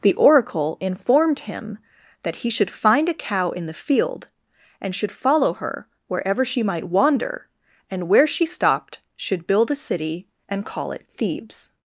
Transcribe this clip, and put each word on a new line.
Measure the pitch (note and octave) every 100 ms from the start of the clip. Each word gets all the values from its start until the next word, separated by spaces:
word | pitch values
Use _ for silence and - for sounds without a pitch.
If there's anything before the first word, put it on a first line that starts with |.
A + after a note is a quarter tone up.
The | G3+
oracle | - C4 D4+ - E3+ D3+ -
informed | F#3+ F#3 - C#4 D#4+ C#4+
him | - - - G#3 _ _ _ _
that | E3+ -
he | D#3+
should | - F#3+
find | - - A#3+ D#4+
a |
cow | E4 - G3 F3+
in | -
the | E3
field, | E3 - C4+ E3 - - _ _ _ _ _
and | G3+
should | F#3 G#3
follow | - B3+ D#4 G#3
her | F#3 - - - _ _
wherever | F3+ F#3+ G3
she | B3+ B3
might | G#3+ E3+
wander, | E3+ F3+ C#4 C#4 - - _ _ _ _ _
and | F#3+ E3+
where | G#3 D4+
she | -
stopped, | D#4+ - E3+ C#3 _ - _
should | - - F3+ -
build | G3 A3+
a |
city | C#4 - F3+ D#3 E3+ - _ _
and | G3
call | G#3 F3+ C#3
it | C3 _ -
Thebes. | G#3 D#3 A2 - - _